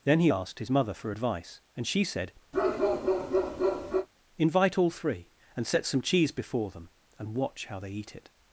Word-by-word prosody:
Then 145 Hz, +3 st, +6 dB
he 165 Hz, -3 st, +7 dB
asked 95 Hz, -9 st, 0 dB
his -, -, -7 dB
mother 135 Hz, 0 st, +3 dB
for 110 Hz, -, -7 dB
advice, 105 Hz, -4 st, -4 dB, 0.2 s
and 120 Hz, -, -4 dB
she 200 Hz, -, +3 dB
said, 190 Hz, -, -4 dB, 2.0 s
"Invite 185 Hz, +4 st, +4 dB
all 175 Hz, -2 st, +6 dB
three, 145 Hz, -, -4 dB, 0.3 s
and -, -, -3 dB
set -, -, +2 dB
some 135 Hz, -, +2 dB
cheese 160 Hz, 0 st, +4 dB
before 110 Hz, -6 st, -3 dB
them, 85 Hz, +1 st, -16 dB, 0.3 s
and 110 Hz, +2 st, -9 dB
watch 135 Hz, -, -3 dB
how 95 Hz, -3 st, -9 dB
they 100 Hz, 0 st, -10 dB
eat 105 Hz, 0 st, -9 dB
it." -, -, -18 dB
130 Hz, 175 wpm, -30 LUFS, 105-160 Hz, 2.0 s, he